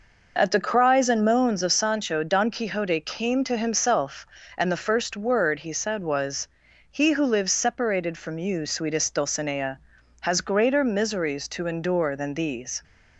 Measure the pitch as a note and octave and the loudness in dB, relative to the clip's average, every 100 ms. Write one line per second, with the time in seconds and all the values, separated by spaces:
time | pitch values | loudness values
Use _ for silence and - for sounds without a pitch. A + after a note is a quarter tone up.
0 | _ _ _ - G3 G#3 - A#3+ B3+ C4 | _ _ _ 0 2 2 2 4 6 6
1 | B3 A3+ G#3+ A#3+ B3+ F#3+ F3 - A3 A3 | 4 4 4 4 2 2 0 0 0 -2
2 | - D#3+ D#3+ F#3+ A3 - A3 G3 G3 D#3+ | -2 -2 2 2 2 -2 -6 -4 -2 -2
3 | - - A3+ B3+ C4 A#3+ A#3 A3 B3 G3+ | -2 -4 0 0 0 0 0 0 2 2
4 | C#3 - - - - - F3+ F3 - A3+ | 0 -8 -20 -20 -16 -2 -2 0 0 0
5 | A#3 G#3 A3 B3 D#3+ D3+ D#3+ D3+ G#3+ G#3+ | 0 -6 0 2 2 0 -6 -6 -4 -4
6 | E3+ C#3+ C#3 C3+ - _ _ - _ - | -2 -2 -2 -6 -10 _ _ -20 _ 0
7 | D#4 C#4+ C#4 G#3 F#3+ - A#3+ - A#3 F#3+ | 2 2 2 2 0 0 -2 0 -2 0
8 | E3+ E3 - D#3+ F#3+ F3 D3+ - D#3+ D#3 | -2 -6 -8 -6 -4 -2 -4 -4 -2 -2
9 | - - C#3+ - D3+ C#3+ C3+ C3+ - - | -2 -2 -2 -2 -4 -2 -4 -6 -18 -20
10 | _ _ - F#3 - G3+ B3 C#4+ C4 G3 | _ _ -2 -2 0 2 4 4 2 0
11 | A3 G3+ D#3 C#3+ - - E3+ E3 E3+ F3+ | 0 -2 -2 -4 -8 -6 -4 -2 0 0
12 | D#3 C#3 C#3+ C#3+ D#3+ A#2+ B2+ - - - | 0 -2 -4 -2 -4 -4 -8 -10 -12 -20
13 | _ | _